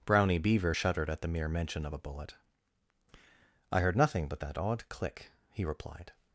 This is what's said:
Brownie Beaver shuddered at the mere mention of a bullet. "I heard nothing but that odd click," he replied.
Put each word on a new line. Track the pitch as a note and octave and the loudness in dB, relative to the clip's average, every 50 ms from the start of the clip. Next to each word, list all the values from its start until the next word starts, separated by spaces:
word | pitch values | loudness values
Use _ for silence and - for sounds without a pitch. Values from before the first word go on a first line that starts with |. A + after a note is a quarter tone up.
| _ | _
Brownie | - G#2 G#2 G2+ F#2+ F2+ E2+ | 6 6 6 6 6 4 4
Beaver | D#2+ G#2 A2+ G#2+ F2+ E2+ | 4 4 2 4 2 0
shuddered | E2 - - F#2 F2 D#2+ D#2 D#2 | 0 2 0 0 0 0 -2 -2
at | D#2 - | -2 -4
the | - | -4
mere | E2 E2 E2 D#2 | -4 -2 -2 -2
mention | D#2 D#2+ E2+ E2 D#2 - D#2+ D2+ | -2 -2 -2 -2 -2 -4 -6 -6
of | D2 | -6
a | D#2 D2+ | -8 -8
bullet. | - D2 C#2+ C#2+ C#2+ - - _ _ _ _ _ _ _ _ _ _ _ _ _ _ _ - - - - _ _ _ _ _ _ _ _ | -8 -10 -10 -10 -12 -12 -16 _ _ _ _ _ _ _ _ _ _ _ _ _ _ _ -20 -20 -20 -20 _ _ _ _ _ _ _ _
"I | - F#2 | 0 2
heard | F2 F#2 F2 | 2 4 4
nothing | A2+ D3+ D3 - F2+ D#2 C#2+ | 4 2 4 2 -4 -4 -4
but | D2+ - | -4 -6
that | - D2 D2+ - | -6 -6 -4 -4
odd | F2+ G#2 A#2+ A2+ - _ | -2 -2 -4 -4 -6 _
click," | - - - - - - - - _ _ _ _ | -8 -6 -6 -8 -8 -12 -20 -20 _ _ _ _
he | _ G#2 F#2+ | _ -4 -4
replied. | D#2 D2+ _ - D2+ D2+ - F2 - - _ _ _ | -4 -4 _ -10 -14 -14 -14 -16 -18 -20 _ _ _